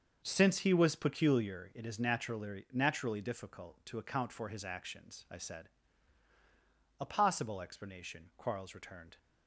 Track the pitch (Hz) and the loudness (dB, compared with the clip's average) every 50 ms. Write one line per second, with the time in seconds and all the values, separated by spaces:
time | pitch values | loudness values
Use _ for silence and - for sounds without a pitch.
0 | _ _ _ _ _ - - - 196 190 185 - - 190 185 170 170 160 - - | _ _ _ _ _ -4 6 6 8 8 6 4 4 4 6 8 6 6 4 2
1 | - 147 - - 165 151 135 123 107 98 95 87 90 - _ 123 110 113 104 101 | 0 0 2 4 4 6 6 6 4 0 -4 -8 -12 -14 _ -10 -8 -8 -4 -2
2 | 120 120 120 113 - - 117 110 104 104 101 98 - _ 127 127 135 147 147 - | 0 2 2 0 -2 -6 -6 -6 -4 -6 -8 -10 -12 _ 0 2 2 2 2 2
3 | - 120 110 104 98 120 - - - 101 - - 90 85 - _ _ - - 113 | -2 -2 -2 -2 -4 -6 -6 -6 -10 -14 -14 -14 -14 -14 -16 _ _ -10 -10 -10
4 | 101 - - 139 123 107 - - 113 101 107 101 101 92 90 92 - - - 90 | -8 -4 -2 -2 -2 -2 -6 -8 -8 -8 -8 -8 -8 -8 -8 -8 -10 -12 -14 -14
5 | 80 80 - - - _ 87 87 - - 87 80 82 - _ _ _ _ _ _ | -16 -18 -20 -20 -16 _ -14 -12 -10 -10 -10 -12 -14 -18 _ _ _ _ _ _
6 | _ _ _ _ _ _ _ _ _ _ _ _ _ _ _ _ _ _ _ _ | _ _ _ _ _ _ _ _ _ _ _ _ _ _ _ _ _ _ _ _
7 | 135 - - - 208 196 180 - 143 107 104 92 87 - - - 104 98 95 90 | -10 -4 2 4 4 4 4 0 -4 -6 -6 -8 -8 -10 -12 -12 -12 -12 -12 -12
8 | - - - - 82 82 _ - - 123 107 98 95 92 - 98 - - 98 87 | -12 -12 -14 -14 -18 -20 _ -6 -4 -4 -4 -4 -8 -12 -14 -16 -16 -16 -16 -18
9 | 82 87 - _ _ _ _ _ _ | -18 -20 -20 _ _ _ _ _ _